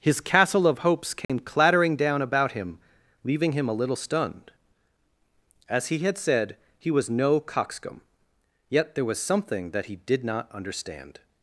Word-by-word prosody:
His 150 -2 +3
castle 190 +3 +5
of 155 -6 +4
hopes 170 -1 +1
came 130 -2 -5
clattering 165 +3 +4
down 145 -1 +1
about 135 +1 +1
him, 90 -6 -9 0.4
leaving 155 +6 0
him 145 -4 -1
a 110 0 -3
little 130 +1 -1
stunned. - - -4 1.1
As 125 0 -1
he 160 -1 -1
had 190 +3 -1
said, 200 - 0 0.2
he 165 - -5
was 140 -6 +1
no 140 +6 +2
coxcomb. 150 - -6 0.7
Yet 155 +3 +1
there 135 - -1
was 110 -2 -2
something 180 - -2
that 100 -1 -4
he 100 - -11
did 125 +8 -1
not 110 0 -5
understand. 100 -1 -10
140 Hz, 165 wpm, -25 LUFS, 115-160 Hz, 1.1 s, castle